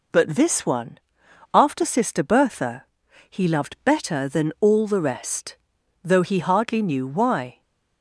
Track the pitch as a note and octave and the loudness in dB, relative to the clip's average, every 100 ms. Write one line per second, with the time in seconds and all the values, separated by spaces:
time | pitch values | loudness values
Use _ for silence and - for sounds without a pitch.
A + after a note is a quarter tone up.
0 | _ F3+ - D#3 E4+ - - B2 A#2 - | _ 0 2 2 0 0 -2 -4 -6 -18
1 | _ _ _ - - G3 C#4+ - E4 - | _ _ _ -20 2 4 4 2 -2 0
2 | G#3+ - D3 A#3+ C4+ - B2 A#2+ _ _ | -2 -2 2 2 2 -2 -8 -8 _ _
3 | _ - _ - F3+ D#3 C#3 - - - | _ -20 _ -2 0 0 -4 -4 0 0
4 | - C#3+ C3+ D#3+ D3+ - G#3 G#3+ G#3+ G3+ | -2 -4 -2 -2 -2 2 2 2 2 -2
5 | D3 A#2+ - - - - _ _ _ _ | -2 -4 -8 -10 -10 -20 _ _ _ _
6 | E3 F#3 F3 F#3+ D#3 F#3+ A3+ A3+ G3+ C3+ | 0 0 2 -2 2 0 0 -2 -2 -2
7 | C3 D3+ B3 F#3 B2 _ _ _ _ _ | -4 -2 0 -2 -6 _ _ _ _ _